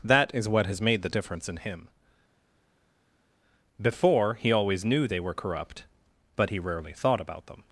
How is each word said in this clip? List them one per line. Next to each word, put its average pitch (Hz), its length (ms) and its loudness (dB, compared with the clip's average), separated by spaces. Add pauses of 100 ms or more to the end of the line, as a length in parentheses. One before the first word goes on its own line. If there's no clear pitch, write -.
That 135 300 4
is 110 160 -2
what 107 160 4
has 95 160 -4
made 110 220 2
the 90 100 -4
difference 92 340 -4
in 87 100 -8
him. 85 300 -12 (1900)
Before, 117 520 4
he 117 180 0
always 98 320 2
knew 131 240 0
they 92 120 -2
were 87 140 -6
corrupt, 82 500 -8 (520)
but 101 140 2
he 101 100 -4
rarely 82 320 -6
thought 127 280 0
about 80 260 -12
them." - 260 -20